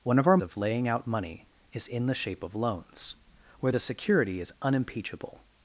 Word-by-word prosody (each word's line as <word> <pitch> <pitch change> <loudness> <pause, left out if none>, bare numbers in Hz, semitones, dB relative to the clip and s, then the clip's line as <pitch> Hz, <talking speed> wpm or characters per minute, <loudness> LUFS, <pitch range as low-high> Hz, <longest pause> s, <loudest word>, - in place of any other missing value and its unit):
One 125 +1 +4
of 135 - +6
our 190 +1 +9
of - - -9
laying 110 +4 0
out 120 +3 0
money 105 -8 -4 0.3
is - - -6
in 120 +1 -2
the 130 - +2
shape 95 -6 -4
of - - -9
loans, 110 -5 -4 0.4
where 130 -1 +2
the 125 - +2
security 95 - +2
is 85 - -8
unimpeachable. 135 -2 -2
120 Hz, 190 wpm, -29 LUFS, 105-130 Hz, 0.4 s, our